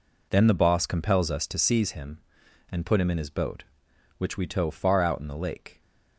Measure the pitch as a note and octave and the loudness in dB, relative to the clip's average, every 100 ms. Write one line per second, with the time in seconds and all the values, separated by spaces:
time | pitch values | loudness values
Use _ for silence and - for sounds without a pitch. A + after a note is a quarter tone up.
0 | _ _ _ F#2+ A2+ F2+ F2 F2 - F2 | _ _ _ 4 4 6 4 4 0 -2
1 | G2+ G2 E2 D2 - - - A#2 G#2 D#2 | 2 0 0 -4 -6 -4 0 0 0 -6
2 | C#2+ D#2 _ _ _ _ _ F2 - G#2 | -12 -14 _ _ _ _ _ -6 0 2
3 | F2+ E2+ D2+ - C#2 G1+ - _ _ _ | 2 0 -4 -4 -4 -6 -18 _ _ _
4 | _ _ F#2 - F2+ G2+ E2 - F#2+ F#2+ | _ _ -6 -4 -4 -2 -2 -2 0 2
5 | F2 D2+ D2+ C#2+ F2 - - _ _ _ | 2 -2 -6 -6 -6 -8 -14 _ _ _
6 | _ | _